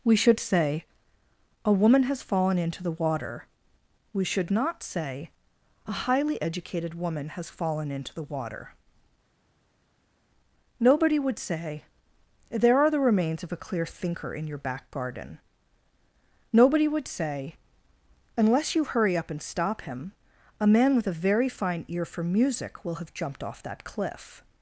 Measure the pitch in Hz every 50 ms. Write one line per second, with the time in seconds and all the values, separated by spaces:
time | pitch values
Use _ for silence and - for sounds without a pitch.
0 | _ 226 226 202 - 240 226 220 - - 196 175 156 143 147 165 - _ _ _
1 | _ _ _ _ _ _ _ _ _ _ _ _ _ 208 208 185 202 226 247 277
2 | 262 247 277 247 - - 202 190 185 190 185 180 170 170 170 - 175 175 160 -
3 | 165 160 160 151 - - 120 143 - _ _ _ _ _ _ _ _ _ _ _
4 | _ _ - 196 190 - - 196 175 170 196 214 254 320 339 _ - - - 175
5 | 156 139 127 139 165 - _ _ _ _ _ _ _ _ _ _ _ - 202 -
6 | - 254 254 277 294 302 302 - - 165 165 185 - - - 170 165 165 165 170
7 | 175 170 165 151 139 156 - 185 165 - - - 175 160 156 151 151 143 139 139
8 | 131 - - 165 151 135 151 139 120 113 107 - - - - _ _ _ _ _
9 | _ _ _ _ _ _ _ _ _ _ _ _ _ _ _ _ _ _ _ _
10 | _ _ _ _ _ _ _ _ _ _ _ _ _ _ _ _ 233 247 285 320
11 | 330 311 302 294 269 269 - - - - 175 160 170 160 151 151 - _ _ _
12 | _ _ _ _ _ _ _ _ _ _ - 214 226 240 247 269 294 311 302 285
13 | 277 254 220 190 170 160 160 - - 160 175 - - - 196 170 165 - - -
14 | - 175 170 - - 123 78 127 156 156 147 143 - 135 127 131 _ _ - 147
15 | 127 127 - - 64 - - - _ _ _ _ _ _ _ _ _ _ _ _
16 | _ _ _ _ _ _ _ _ _ _ - 220 247 269 285 302 311 302 294 311
17 | 254 - - - 165 151 143 139 135 160 - _ _ _ _ _ _ _ _ _
18 | _ _ _ _ _ _ _ - 214 214 233 285 311 - - 330 294 - - 240
19 | 220 196 175 165 165 - 151 151 - - - 190 170 196 214 - - 156 123 127
20 | 143 196 - _ _ _ _ _ _ - _ _ 208 208 214 226 254 277 277 240
21 | 214 202 170 160 170 190 202 226 262 262 - - 208 180 175 165 147 - 170 175
22 | 170 - - - 170 170 180 208 247 277 233 - 135 98 - - - 165 165 160
23 | 165 - _ - 175 139 139 - - 104 117 - - - 101 - - - - 220
24 | 196 - - - - - - - _ _ _ _